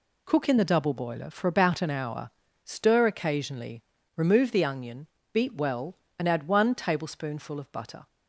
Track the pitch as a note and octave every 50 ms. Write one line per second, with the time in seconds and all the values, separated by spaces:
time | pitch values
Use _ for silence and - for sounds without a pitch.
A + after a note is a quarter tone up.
0 | _ _ _ _ _ - - D#4 - - C4+ A#3 G3 D3+ F3+ D#3+ C#3 D3+ C3 B2
1 | B2+ A#2+ A#2 A#2 C3 D3+ - - - F3+ D#3 G3+ F#3 F3+ E3+ - F#3 D#3 C#3+ C3+
2 | C3 A#2+ A2+ B2 A2+ - _ _ _ _ _ _ _ - - - - A3 A3+ A#3+
3 | A#3+ A3 - - - D#3+ D3 D3 C3+ - C#3 B2 A#2 A#2+ A#2 A#2 _ _ _ _
4 | _ _ _ - E3 E3+ G3+ A#3+ C4+ A#3+ - G3 D#3+ C#3 C3+ C3+ B2 A#2+ A#2 C3
5 | D#3 _ _ _ _ _ _ A3 B3 C4 A3+ D3+ D3 C#3 B2+ A#2+ C3 F3 F#3 _
6 | _ _ _ - E3+ F3 E3+ D#3+ C#3+ D#3 G3 G3+ G#3+ A#3+ B3 - - - D#3+ D3+
7 | D#3+ D3+ - _ - D3+ D3 D3+ - - D3+ C#3+ C3+ _ - B2 A2+ - - -
8 | - _ _ _ _